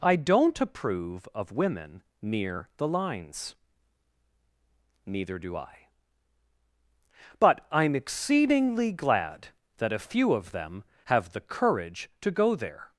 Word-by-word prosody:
"I 180 0 +7
don't 205 - +4
approve 90 - -4
of 100 - -7
women 100 - -3 0.2
near 100 -4 -4
the 150 - -1
lines." 155 - -4 1.5
"Neither 95 -1 -6
do 90 0 -8
I. - - -14 1.5
But - - +6
I'm 155 -1 +3
exceedingly 265 - +3
glad 175 - 0 0.3
that 110 -1 -2
a 110 - -1
few 245 - +1
of 95 -4 -2
them 90 +6 -9 0.2
have - - +2
the - - -8
courage 85 +2 -1
to 205 - 0
go 215 +4 +3
there." - - -10
135 Hz, 120 wpm, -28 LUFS, -, 1.5 s, I